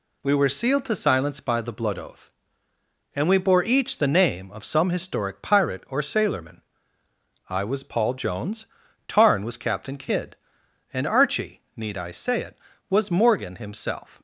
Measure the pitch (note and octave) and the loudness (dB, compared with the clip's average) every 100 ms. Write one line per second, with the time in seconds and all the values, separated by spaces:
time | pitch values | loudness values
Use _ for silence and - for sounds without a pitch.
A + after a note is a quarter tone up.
0 | _ _ C#3 C#3+ C#3 - A#3+ C#4 C4+ G#3 | _ _ 0 4 2 2 0 0 0 0
1 | D3 C3 C#3+ C3+ - A#2 A2+ G#2+ A2+ F2+ | 2 2 0 -4 -2 -2 -2 -2 -2 -2
2 | D#2+ - - _ _ _ _ _ _ _ | -8 -14 -20 _ _ _ _ _ _ _
3 | _ C#3+ D#3+ F#3+ F#3+ F3+ F#3+ C4 - - | _ -2 2 2 4 4 4 0 0 -2
4 | C#3 D#3+ E3+ F#2 F#2+ G#2+ - D3+ E3+ F3 | 2 4 2 0 -10 -10 -2 0 2 0
5 | - A#2+ G2 - - G3+ C#3+ F#2+ - C3+ | -2 -2 -4 -6 0 2 2 -4 -4 -6
6 | C#3+ G#3+ G#3+ G2 D#2+ F2 _ _ _ _ | -2 0 0 -2 -8 -20 _ _ _ _
7 | _ _ _ _ _ F#2+ G#2 C3+ - A#2 | _ _ _ _ _ -4 -2 -4 -4 0
8 | A2 C3 G#2+ F2+ D3 A3 - _ _ _ | 0 0 -2 -2 -4 -6 -12 _ _ _
9 | - - A3 G#2 G#2+ - A#2 G2 - C#3 | 0 4 4 4 -2 -4 -4 -4 -6 -10
10 | - F#3+ D#2 - _ _ _ _ _ C3 | -4 -4 -4 -16 _ _ _ _ _ -4
11 | D3 A3+ C4+ - F2 - _ - G#2+ G2 | 0 2 2 0 -6 -12 _ -8 -6 -4
12 | F2 - - A#3 E2+ _ _ _ _ G3 | -8 -6 -2 -2 -4 _ _ _ _ 0
13 | G#3 F3 A#3+ F3+ F#2 F2+ G#2 G#2+ - F2+ | 2 4 4 4 -2 -8 -8 -4 -4 -4
14 | - - | -8 -20